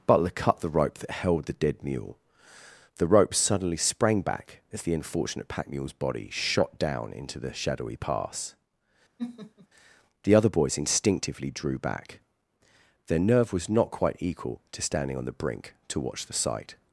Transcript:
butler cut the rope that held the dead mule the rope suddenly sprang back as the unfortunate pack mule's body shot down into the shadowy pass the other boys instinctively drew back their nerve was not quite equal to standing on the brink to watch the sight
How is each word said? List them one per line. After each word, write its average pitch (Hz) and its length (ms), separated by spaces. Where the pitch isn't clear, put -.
butler 90 240
cut - 300
the 87 80
rope 76 300
that - 120
held 85 340
the - 80
dead - 300
mule 64 360
the 87 100
rope 98 260
suddenly 92 440
sprang 110 440
back - 400
as - 100
the 85 100
unfortunate - 540
pack - 240
mule's 69 240
body 58 380
shot - 460
down 58 360
into 65 260
the 64 140
shadowy 62 420
pass - 600
the 104 120
other 107 140
boys 73 280
instinctively 73 720
drew 65 280
back - 420
their 82 120
nerve 113 320
was 87 180
not 110 200
quite - 300
equal 78 420
to - 100
standing 67 360
on 62 80
the 64 60
brink 62 440
to - 100
watch 52 260
the - 80
sight - 420